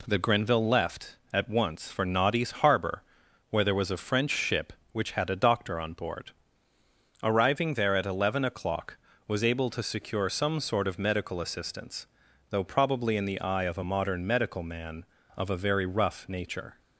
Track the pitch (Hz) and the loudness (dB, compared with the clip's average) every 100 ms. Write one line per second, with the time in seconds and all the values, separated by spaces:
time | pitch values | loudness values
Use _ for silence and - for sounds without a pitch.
0 | - 104 - 104 107 117 110 120 90 - | 0 0 4 4 4 2 4 2 2 -4
1 | - - _ 98 101 110 98 78 - - | -16 -18 _ -2 0 0 0 -2 -10 -2
2 | 92 92 95 120 120 - 151 120 85 - | 0 4 4 4 -2 4 4 4 2 -4
3 | _ _ _ _ _ 107 101 98 95 92 | _ _ _ _ _ 2 4 2 0 -2
4 | - 127 147 - - 85 - - _ 113 | 0 0 2 -2 0 -2 -2 -16 _ -4
5 | 107 - 92 95 120 117 - 85 80 80 | -2 -2 -2 4 4 4 -2 -6 -6 -6
6 | 87 - - _ _ _ _ _ _ _ | -8 -8 -12 _ _ _ _ _ _ _
7 | _ _ 110 110 123 143 165 123 101 98 | _ _ 2 4 4 2 -2 2 2 2
8 | 95 95 101 131 131 - 90 82 - - | 0 2 2 2 -2 -2 -4 -4 -6 -20
9 | _ _ - 104 117 123 127 - - 107 | _ _ -4 0 2 2 -2 -4 -6 -8
10 | - 107 95 - 151 160 - 104 98 92 | -4 -2 -2 0 -2 -2 -2 0 0 -2
11 | 101 104 - 90 82 - 85 - - - | 0 0 -2 -6 -6 -6 -8 -12 -12 -14
12 | - _ _ _ _ 101 92 - 135 131 | -16 _ _ _ _ -4 0 0 2 2
13 | 117 107 98 98 95 95 92 85 90 98 | 0 0 -2 -2 -2 0 -2 -2 -2 0
14 | 98 90 90 120 113 92 85 82 82 80 | 0 -2 0 0 0 -4 -8 -8 -10 -12
15 | - _ _ - 95 90 101 98 92 98 | -14 _ _ -6 -4 0 2 2 2 2
16 | 95 - - 92 87 - - - _ | 0 -2 -8 -8 -6 -8 -10 -20 _